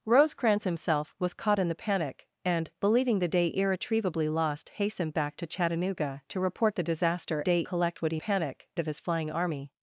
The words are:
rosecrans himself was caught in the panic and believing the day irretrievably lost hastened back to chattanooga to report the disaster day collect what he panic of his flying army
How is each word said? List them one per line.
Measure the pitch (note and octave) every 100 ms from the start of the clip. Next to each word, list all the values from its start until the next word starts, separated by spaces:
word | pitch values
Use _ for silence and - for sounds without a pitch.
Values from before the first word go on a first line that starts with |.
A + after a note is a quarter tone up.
rosecrans | - B3 D4+ - A#3 G#3
himself | F#3 E3+ - D3+ D3+ _
was | F3+
caught | - G#3+ G3+
in | F3
the |
panic | E3 - G3 D3 - _ _
and | F3+ E3+ E3 _
believing | G3+ A#3 B3+ G#3
the | F3
day | F3+ F3
irretrievably | - G3 F#3 - A3+ G3+ D#3+ D#3
lost | D#3+ D#3+ D3 -
hastened | - G#3 - D#3+
back | D#3 D3 -
to |
chattanooga | E3+ - E3+ E3+ F#3 F#3 D3 C3+ _
to | F#3+
report | F#3 - A3
the | G3
disaster | E3+ D#3+ E3+ F3 - D3+
day | F3+ F3
collect | - F3 F3 -
what | D#3
he | D#3+
panic | - G3 D3+ - - -
of | D#3+
his | D3
flying | - E3 D#3
army | D#3 F3 C#3+ C#3 _